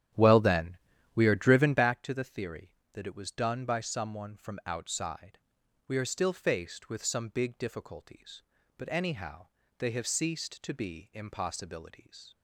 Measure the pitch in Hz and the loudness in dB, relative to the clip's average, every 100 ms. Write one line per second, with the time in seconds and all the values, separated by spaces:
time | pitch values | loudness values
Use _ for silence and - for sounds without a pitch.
0 | _ - 110 110 104 85 85 87 _ _ | _ 6 10 10 8 2 -2 -14 _ _
1 | _ - 110 101 127 131 147 131 120 123 | _ 4 4 6 6 8 6 4 2 0
2 | - 127 131 - 92 80 92 _ _ 104 | -8 -8 -8 -8 -8 -10 -16 _ _ -12
3 | 95 85 98 - 117 120 123 117 - 123 | -10 -10 -12 -4 -4 -2 -4 -4 -4 -6
4 | 107 107 104 107 - 101 - 85 - - | -6 -8 -10 -12 -12 -10 -8 -8 -6 -6
5 | 87 78 92 _ _ _ _ _ - 131 | -6 -8 -16 _ _ _ _ _ -4 -4
6 | 127 - 185 180 175 110 85 - - 110 | -2 -2 -2 0 -2 -2 -6 -14 -10 -6
7 | - 127 113 117 123 120 117 110 - 82 | -4 -4 -4 -2 -4 -4 -8 -8 -12 -16
8 | - - - - _ _ _ - 131 165 | -16 -20 -20 -20 _ _ _ -14 -6 -4
9 | 185 123 82 76 - _ _ _ 123 120 | -4 -6 -10 -14 -20 _ _ _ -4 -2
10 | 113 - 165 160 - - - 143 98 82 | -4 -2 -2 -4 -10 -10 -10 -6 -6 -8
11 | - 107 104 - 90 - 87 82 80 - | -14 -14 -12 -6 -6 -6 -10 -12 -14 -20
12 | - - - _ | -20 -20 -20 _